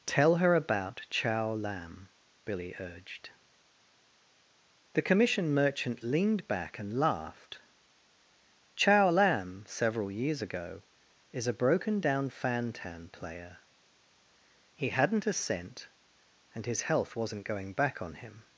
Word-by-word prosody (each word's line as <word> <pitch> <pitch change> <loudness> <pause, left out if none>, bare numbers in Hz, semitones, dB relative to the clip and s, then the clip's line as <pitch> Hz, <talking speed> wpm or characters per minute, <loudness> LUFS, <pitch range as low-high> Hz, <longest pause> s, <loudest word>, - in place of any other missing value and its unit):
"Tell 155 +4 +5
her 175 0 +5
about 105 - -1
Chow 110 -1 0
Lam," 95 -3 -8 0.4
Billy 90 -3 -7
urged. 90 -1 -12 1.6
The - - +3
commission 195 -5 +4
merchant 140 -4 +1
leaned 180 - +1
back 85 -5 -4
and 105 +4 -5
laughed. 105 - -2 1.1
"Chow 200 -1 +7
Lam, 115 - +2
several 110 -2 -2
years 140 +9 -2
ago, 90 -4 -8 0.5
is 125 -2 -5
a 120 - +1
broken 180 - +2
down 135 -5 0
fan 120 -2 -3
tan 85 -5 -12
player. 90 0 -13 1.2
He - - -2
hadn't 215 -1 +2
a 210 - +2
cent, 90 - -4 0.7
and - - -9
his - - -1
health - - -1
wasn't 110 -3 -5
going 95 -3 -6
back - - 0
on - - -9
him. - - -17
115 Hz, 125 wpm, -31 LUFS, 95-155 Hz, 1.6 s, Chow